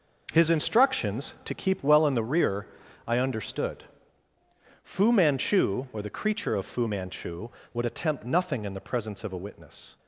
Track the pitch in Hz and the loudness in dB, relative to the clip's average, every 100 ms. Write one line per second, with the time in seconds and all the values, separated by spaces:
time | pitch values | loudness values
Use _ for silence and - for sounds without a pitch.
0 | _ _ - 160 160 160 - 226 262 - | _ _ 0 2 4 2 2 4 4 2
1 | 104 107 - - - - 190 185 143 151 | -2 -2 -6 -10 -10 -4 0 0 4 6
2 | 151 127 113 160 127 98 104 - - - | 6 2 0 2 2 0 -6 -18 -20 -14
3 | - 120 131 113 - - 113 73 - - | -2 0 0 -2 -4 -4 -4 -6 -16 -20
4 | _ _ _ _ _ _ _ - - - | _ _ _ _ _ _ _ -20 -12 2
5 | 214 233 160 135 - 202 117 101 131 110 | 4 6 4 2 0 2 2 0 -4 -6
6 | 101 - - 107 - 104 - - 117 101 | -6 -4 -2 -2 -2 -2 -2 -2 0 0
7 | 92 - 87 85 113 - - 120 117 - | -4 -6 -8 -6 -10 -14 -8 -2 -2 -2
8 | 165 147 117 139 - 123 104 95 - 123 | -2 -2 0 0 0 -4 -4 -6 -4 -4
9 | 107 101 101 90 98 - 76 - - - | -4 -6 -6 -6 -8 -12 -16 -16 -16 -18